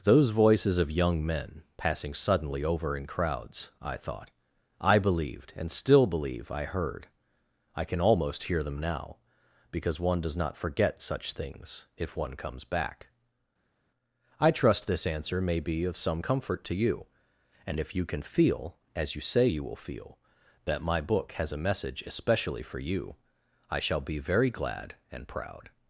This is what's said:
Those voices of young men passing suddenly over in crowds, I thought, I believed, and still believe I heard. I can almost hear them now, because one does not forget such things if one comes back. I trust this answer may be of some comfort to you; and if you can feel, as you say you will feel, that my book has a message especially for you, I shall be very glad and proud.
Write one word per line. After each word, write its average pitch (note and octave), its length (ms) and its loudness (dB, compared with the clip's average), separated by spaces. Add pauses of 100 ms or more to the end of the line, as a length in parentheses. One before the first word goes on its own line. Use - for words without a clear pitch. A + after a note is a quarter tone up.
Those B2 280 8
voices G#2+ 480 6
of D#2+ 100 2
young E2+ 340 2
men D#2 380 -4 (160)
passing D2+ 380 -2
suddenly D2 480 2
over D2+ 340 -2
in C#2 80 -8
crowds, C2+ 640 -4 (140)
I C2+ 140 -6
thought, - 340 -10 (480)
I F#2+ 180 6
believed, E2+ 580 0
and E2 160 -4
still C3+ 360 6
believe C#2+ 420 -4
I C#2+ 160 -4
heard. D#2+ 400 -4 (720)
I D#2+ 100 -2
can E2+ 160 -2
almost E2+ 440 2
hear E2 180 0
them C#2+ 160 -4
now, D#2+ 380 -4 (520)
because E2+ 300 -4
one F2 200 2
does D#2+ 160 -2
not E2+ 220 -2
forget E2+ 460 0
such - 300 -4
things - 520 -10 (120)
if - 200 -6
one C#2 180 -4
comes - 280 -10
back. - 460 -4 (1300)
I D#3 120 8
trust A#2 340 4
this F2+ 220 0
answer E2 340 -2
may E2+ 180 2
be D#2+ 240 -2
of F2+ 140 -2
some E2 240 -2
comfort C3 460 -4
to - 80 -4
you; G2+ 320 -2 (600)
and D#2 140 -4
if - 160 -6
you F2+ 80 0
can D2+ 180 -6
feel, D#2+ 540 0 (180)
as D#2 220 -4
you - 60 -8
say B2 240 2
you D#2 180 0
will A1 120 -8
feel, - 420 -14 (480)
that D2 160 -2
my E2 180 0
book E2 380 -2
has D#2 160 -4
a D2+ 100 -6
message F2+ 380 -2
especially D#2+ 600 -2
for - 160 -10
you, C2+ 380 -4 (540)
I D2+ 100 -2
shall D#2 220 -2
be D2+ 160 -6
very F#2+ 320 0
glad A#1 460 -6 (140)
and C2 180 -12
proud. - 420 -12 (200)